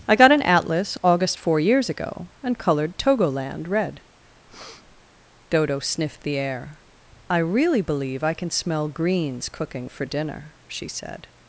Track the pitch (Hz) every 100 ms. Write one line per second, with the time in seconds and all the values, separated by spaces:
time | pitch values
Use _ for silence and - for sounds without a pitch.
0 | - 214 254 294 - 175 - 165 208 -
1 | 180 175 180 - - 156 165 262 233 -
2 | 143 - 175 _ 254 247 - 147 156 -
3 | 262 269 165 135 135 147 165 208 160 143
4 | - _ - - - - - - - -
5 | _ _ _ _ _ 160 151 143 - -
6 | 151 - 147 139 135 127 139 151 - _
7 | - - - 170 165 214 330 269 160 147
8 | 135 131 156 160 170 - - 156 151 139
9 | 170 185 151 123 - - 156 127 123 -
10 | 139 143 156 - 151 - - - - -
11 | - - - _